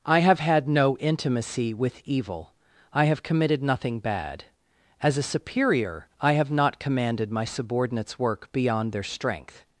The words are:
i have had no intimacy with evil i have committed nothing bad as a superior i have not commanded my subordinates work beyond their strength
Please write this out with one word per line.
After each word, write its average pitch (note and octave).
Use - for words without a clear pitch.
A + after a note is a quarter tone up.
i D#3+
have F3+
had D3+
no C#3
intimacy B2
with B2
evil G2
i D3
have D3+
committed D#3
nothing B2+
bad F2
as D3
a C#3
superior B2
i D3
have D3
not C#3+
commanded A#2
my A2+
subordinates A#2+
work A2+
beyond A2+
their G#2
strength -